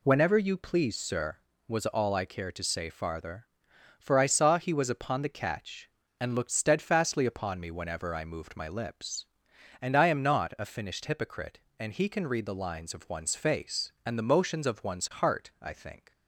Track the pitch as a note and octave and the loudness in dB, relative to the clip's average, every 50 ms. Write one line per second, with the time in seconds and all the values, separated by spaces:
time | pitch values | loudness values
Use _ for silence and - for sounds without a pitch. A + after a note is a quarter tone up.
0 | _ C3+ C3+ C#3 D#3 F3+ G#3 A3 G3 G3 F#3+ F3+ - - - F3 D#3+ A2+ - - | _ 6 6 6 6 6 6 4 4 2 -2 -2 -4 0 2 2 2 2 -2 -4
1 | - - G2 E2+ D2+ D#2 - _ _ _ _ _ _ - A2+ A2 - G#2+ - A2 | -6 -4 -2 -2 -2 -4 -6 _ _ _ _ _ _ -4 -4 -2 -2 0 0 2
2 | G#2 G2+ G2+ F#2 F#2 - - - F#2+ F2+ - - F2+ - - - E2 D#2+ - - | 2 2 2 0 -2 -4 -6 -8 -8 -8 -6 -4 -2 -2 -2 -2 -4 -8 -8 -6
3 | F#2 F2 E2 E2 - E2+ F2 G#2 - _ _ _ _ _ _ - - - _ _ | -4 -4 -4 -4 -6 -10 -12 -12 -16 _ _ _ _ _ _ -20 -20 -20 _ _
4 | _ - C#3 C3 C3+ D3 - - D#3 D3+ E3 F3 - F3 E3 C#3+ C3+ B2 A#2+ _ | _ 4 4 4 6 4 4 6 6 6 6 4 2 0 0 0 0 0 -2 _
5 | - - B2+ C3+ D3 D3 - - - F2 D2+ - _ - - - - _ _ _ | -2 -4 -2 -2 -2 -6 -6 -4 -4 -4 -4 -6 _ -16 -16 -16 -18 _ _ _
6 | _ _ _ _ B2+ B2 A#2+ B2 A#2+ - - - - D#3 D3+ D#3 - - E3+ D#3+ | _ _ _ _ -4 -2 0 -2 -2 0 -2 0 4 4 4 4 4 2 2 4
7 | E3 - - D3+ C3 A#2 - - - G2+ F#2 F2+ E2+ E2 E2+ F2 E2+ E2+ E2 E2 | 4 2 2 2 0 0 0 -2 -6 -6 -4 -6 -6 -8 -6 -6 -4 -4 -6 -4
8 | - F2 E2 D#2+ D#2+ E2 E2 E2 D#2 - - E2 D#2+ D#2 E2+ A2+ A2+ E2 - _ | -4 -4 -4 -4 -6 -6 -8 -10 -10 -12 -12 -10 -10 -6 -6 -6 -6 -8 -8 _
9 | - - - - - _ _ _ _ _ _ - - - - - B2+ B2+ C3 C#3+ | -10 -8 -8 -8 -10 _ _ _ _ _ _ -20 -20 -20 -14 -8 -4 2 6 6
10 | E3 F3 D#3 C#3 C3+ C#3+ D3 A#2 E2+ - - - G#2 - - - G#2 F#2+ F2 - | 6 6 4 2 2 2 4 2 2 -2 -4 -8 -10 -8 -6 -8 -6 -6 -6 -8
11 | - - G#2 - A2+ _ - - - D#2 - - _ _ _ _ A2+ G#2+ G2+ - | -4 -4 -4 -4 -4 _ -6 -8 -8 -10 -12 -18 _ _ _ _ -8 -8 -2 -2
12 | F#3+ G3+ - G#3+ F3 C#3 B2 A2+ G#2+ G#2+ G2 F#2 F#2+ F2+ E2 D#2+ E2 E2 - - | -2 -2 0 -4 -2 0 -2 -2 -2 -4 -4 -4 -4 -4 -6 -6 -8 -10 -12 -14
13 | - _ F2 D#2+ D#2+ - - - - D#3 C#3+ E2+ - - - - - - _ _ | -10 _ -8 -6 -4 -4 -4 0 0 0 0 0 -4 -6 -6 -6 -6 -8 _ _
14 | _ B2 A#2+ A#2 A2 A#2 C#3 F3 F#3 - - D#3+ D3 C3 G#2+ - - G#2 F2+ F2+ | _ -4 -4 -2 2 4 4 4 4 2 -4 -2 -2 -2 -2 -2 -4 -6 -4 -4
15 | - - - - - D#3 F#2+ - _ - _ _ - D#2 D#2 - - D#2+ - - | -6 -8 -2 0 0 0 0 -2 _ -16 _ _ -12 -12 -12 -10 -14 -16 -16 -16
16 | _ _ _ _ _ | _ _ _ _ _